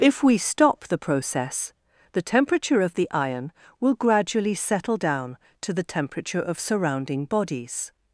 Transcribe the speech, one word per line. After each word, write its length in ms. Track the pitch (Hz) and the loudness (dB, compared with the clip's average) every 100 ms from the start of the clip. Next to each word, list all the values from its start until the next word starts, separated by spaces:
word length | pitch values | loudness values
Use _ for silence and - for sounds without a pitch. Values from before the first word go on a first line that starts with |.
If 220 | 277 - | 6 6
we 160 | 269 214 | 4 4
stop 460 | - - 302 - | 0 4 4 4
the 120 | - 170 | -4 -4
process 760 | - 139 - 139 127 - - _ _ _ _ | 0 -2 0 -4 -4 -6 -8 _ _ _ _
the 100 | 180 | -6
temperature 580 | - 240 277 339 - 254 | 0 0 2 0 2 2
of 140 | 185 | 2
the 120 | - 180 | 0 -2
iron 420 | 156 135 127 135 _ - _ | 0 -2 -4 -8 _ -20 _
will 140 | 254 | 0
gradually 600 | 269 240 214 196 226 208 | 2 4 4 2 -2 -2
settle 420 | 196 - 202 202 220 | -2 -2 -2 0 0
down 400 | 165 139 127 127 _ _ | 0 -2 -4 -12 _ _
to 140 | - | -6
the 100 | 180 | -4
temperature 580 | 180 165 139 - - 180 | -4 -4 -4 -6 -6 -4
of 160 | - - | -4 -6
surrounding 680 | - 214 165 135 135 139 143 | -2 0 0 -2 -4 -4 -2
bodies. 680 | 214 196 131 120 - - _ _ | -2 -2 -6 -8 -10 -10 _ _